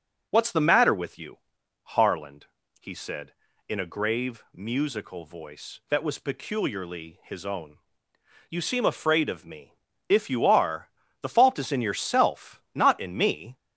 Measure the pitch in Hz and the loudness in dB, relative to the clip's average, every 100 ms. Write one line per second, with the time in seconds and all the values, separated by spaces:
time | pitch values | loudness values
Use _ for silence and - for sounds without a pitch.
0 | _ _ _ 220 220 165 151 202 220 98 | _ _ _ 2 2 0 4 6 4 2
1 | 87 - 76 - _ _ _ _ - - | -4 -8 -16 -16 _ _ _ _ -4 2
2 | 107 85 73 71 - _ _ _ - 87 | 4 2 -8 -18 -20 _ _ _ -14 -12
3 | - 78 71 _ _ _ - 104 90 101 | -10 -10 -10 _ _ _ -8 -6 -6 -4
4 | 107 117 127 113 _ 87 107 123 151 110 | -2 -2 -4 -10 _ -12 -6 -4 -4 -6
5 | - 90 80 85 76 73 - - _ 147 | -10 -12 -12 -14 -14 -14 -18 -18 _ -2
6 | 156 - - 131 - 214 170 98 87 87 | -2 -4 -6 -8 -6 -4 -2 -4 -8 -10
7 | 82 - - 95 98 98 76 87 _ _ | -12 -18 -12 -8 -6 -6 -8 -20 _ _
8 | _ _ _ _ _ 170 - 247 202 - | _ _ _ _ _ -6 -2 0 0 0
9 | 156 160 147 85 82 78 71 _ _ _ | 2 2 2 -4 -10 -16 -16 _ _ _
10 | _ 208 - 123 147 208 87 80 - _ | _ 2 2 2 4 4 4 -2 -10 _
11 | _ _ 139 - 254 254 - 135 110 95 | _ _ 0 6 6 4 -2 -2 0 -2
12 | - 254 139 73 - - _ 143 254 - | 0 2 2 0 -18 -20 _ 0 2 2
13 | 92 95 196 76 95 131 _ | -6 -2 -2 -2 -12 -20 _